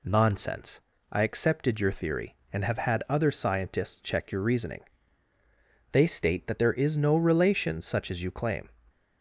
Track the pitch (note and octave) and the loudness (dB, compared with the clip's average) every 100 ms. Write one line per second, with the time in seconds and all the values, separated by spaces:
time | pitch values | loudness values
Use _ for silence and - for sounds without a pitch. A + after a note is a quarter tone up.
0 | F#2 G#2+ A2 G2 - - - - _ _ | 2 4 4 2 -2 -4 -10 -14 _ _
1 | _ G#2 G#2+ - D#3+ D#3 B2+ G#2+ G2 - | _ -2 -2 2 0 2 -2 0 -2 -2
2 | E2 C2+ A#1 _ _ G#2 G2 A#2 - A2+ | -4 -4 -6 _ _ -4 -2 -2 -2 -2
3 | - D3 D#3 - G#2 F#2+ F#2 - F#2 - | -2 0 0 0 -2 -2 -2 -4 -4 -8
4 | - G#2 - G2 G#2 A#2+ D#2+ A1 - _ | -4 -4 -2 -2 0 0 -2 -10 -16 _
5 | _ _ _ _ _ _ _ _ _ C3+ | _ _ _ _ _ _ _ _ _ 2
6 | E3 - D#2+ F2+ - G#2+ A#2 A#2+ C#3+ D3+ | 2 2 0 -2 -4 0 0 2 0 2
7 | D3 D#3 E3 E3 F#3 G3+ - D#2+ - G#2+ | 2 4 4 4 4 2 -2 -4 -2 -2
8 | - F2 F2+ - A#2 E2 - _ _ _ | -2 -4 -4 -4 -4 -4 -8 _ _ _
9 | _ _ | _ _